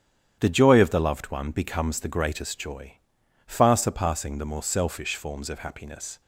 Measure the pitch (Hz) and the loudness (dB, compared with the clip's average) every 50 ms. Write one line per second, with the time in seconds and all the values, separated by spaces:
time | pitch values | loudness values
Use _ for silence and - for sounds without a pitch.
0 | _ _ _ _ _ _ _ _ - 101 85 - 135 135 131 117 101 82 - 85 | _ _ _ _ _ _ _ _ 0 0 4 6 8 8 10 8 8 6 4 0
1 | 80 78 73 - - - - 69 69 73 78 - 85 - - 85 80 80 76 - | 0 0 -2 -4 -8 -10 -8 -8 -6 -6 -4 -4 -6 -4 -4 -4 -2 -2 -4 -6
2 | - 82 - 87 80 78 76 - - - - - - 76 69 67 69 67 _ _ | -8 -6 -4 -2 -2 -2 -4 -6 -10 -12 -12 -12 -12 -12 -12 -12 -16 -20 _ _
3 | _ _ _ _ _ _ _ _ _ - - - 123 117 120 - - 110 - - | _ _ _ _ _ _ _ _ _ -16 2 4 6 6 6 4 2 -4 -4 -2
4 | 92 82 78 - - 76 71 71 73 76 76 76 - - - 98 87 82 - - | -2 -2 -2 -4 -6 -8 -8 -8 -8 -6 -8 -8 -6 -4 -2 -2 -2 -2 -4 -8
5 | - - - - - 78 73 71 71 - 78 - - 73 - - 82 71 69 69 | -8 -8 -8 -8 -10 -12 -12 -10 -10 -12 -12 -10 -12 -14 -14 -14 -16 -16 -14 -14
6 | - - - _ _ | -14 -16 -16 _ _